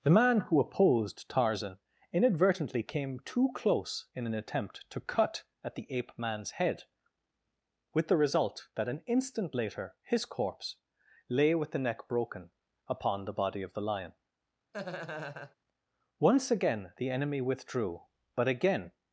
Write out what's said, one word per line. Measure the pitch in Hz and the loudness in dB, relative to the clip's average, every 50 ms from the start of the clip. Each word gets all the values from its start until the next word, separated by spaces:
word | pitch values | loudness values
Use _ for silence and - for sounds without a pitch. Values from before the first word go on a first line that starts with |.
| _ | _
The | 143 | 8
man | 165 214 247 247 240 220 | 6 8 6 6 4 2
who | - - 175 143 | 2 4 4 4
opposed | 123 - - - 196 170 127 117 107 98 - - - _ | 4 2 2 4 4 6 6 4 2 -2 -6 -12 -16 _
Tarzan | - 131 120 110 110 98 107 98 95 _ _ _ _ _ _ _ | 0 2 2 2 0 -2 -4 -8 -10 _ _ _ _ _ _ _
inadvertently | - 175 226 254 190 147 180 196 180 - 156 123 - 120 | 0 2 2 2 4 4 4 2 2 0 -4 -2 -2 -4
came | 110 - - 151 139 135 131 127 | -4 -2 -6 -6 -4 -4 -8 -8
too | _ - - 247 254 262 269 | _ -4 0 0 0 0 0
close | - - 214 165 107 90 - - - - _ _ | 0 2 2 2 2 0 -4 -10 -10 -12 _ _
in | 131 120 | -6 -4
an | 117 110 | -2 -4
attempt | 110 104 - - 139 107 95 - - - _ | -4 -4 -4 -4 -4 -4 -4 -10 -18 -18 _
to | - 123 | -10 -8
cut | - - - - 220 - - - - _ _ _ - | -8 -2 0 0 0 0 -2 -12 -16 _ _ _ -12
at | 131 - | -10 -8
the | - - - | -8 -10 -6
ape | 135 123 - - - | -6 -6 -6 -6 -8
man's | - 117 113 110 107 104 - | -6 -6 -4 -4 -6 -8 -12
head, | - - 180 160 92 - - _ _ _ _ _ _ _ _ _ _ _ _ _ _ _ _ _ _ _ _ _ | -4 -2 0 0 0 -4 -10 _ _ _ _ _ _ _ _ _ _ _ _ _ _ _ _ _ _ _ _ _
with | _ 156 160 - | _ -2 2 4
the | 190 | 4
result | 156 151 139 139 165 127 104 - - - _ _ | 4 4 4 4 2 0 0 -4 -8 -20 _ _
that | - 107 123 | -4 -4 -4
an | 131 156 _ | -4 -6 _
instant | - 240 262 262 - _ 226 196 147 - | 0 0 0 0 0 _ -4 -4 -2 -2
later | 123 113 104 - - 98 90 _ _ | -2 -2 -2 -4 -8 -10 -10 _ _
his | _ - 240 226 - | _ -2 -2 -2 -2
corpse | _ - - 110 92 87 _ - - - _ _ _ _ _ _ _ _ _ _ _ | _ -4 -4 -4 -4 -4 _ -12 -12 -12 _ _ _ _ _ _ _ _ _ _ _
lay | 123 127 147 156 165 | 0 2 4 4 4
with | 165 151 - | 2 0 -2
the | - 143 | -4 -2
neck | 131 120 110 - - | -2 -2 -4 -4 -8
broken | _ 123 120 120 - - 98 87 - _ _ _ _ _ _ _ | _ -2 -2 -2 -4 -8 -14 -16 -16 _ _ _ _ _ _ _
upon | - - - - 117 101 101 98 | -8 -8 -2 -2 -2 -2 -2 -4
the | 104 | -6
body | 98 - 98 95 92 101 | -2 -2 -2 -2 -2 -4
of | 95 90 _ | -8 -6 _
the | 107 | -6
lion. | 104 107 104 98 90 85 _ _ _ _ _ _ _ _ _ _ _ _ _ 214 190 185 170 156 165 170 156 156 156 143 143 123 139 - _ _ _ _ _ _ _ _ _ _ _ _ _ | -4 -2 -4 -4 -6 -10 _ _ _ _ _ _ _ _ _ _ _ _ _ -10 -10 -8 -10 -10 -10 -10 -10 -10 -10 -12 -12 -14 -16 -16 _ _ _ _ _ _ _ _ _ _ _ _ _
Once | _ 147 170 247 269 - - | _ 4 6 6 6 4 2
again | 240 185 185 160 117 107 95 90 _ | 0 2 2 0 0 -2 -6 -12 _
the | - 123 131 | -6 -4 -2
enemy | 127 131 143 147 143 139 | -2 -2 -2 -2 -2 -2
withdrew, | 123 131 131 131 - - - 127 110 92 85 85 - _ _ _ _ _ _ | -2 -2 -2 -4 -6 -4 -2 -2 -2 -2 -4 -8 -14 _ _ _ _ _ _
but | - 120 | 0 2
again | 127 131 123 - 190 185 120 87 85 _ _ _ _ | 2 2 2 2 2 2 0 -4 -10 _ _ _ _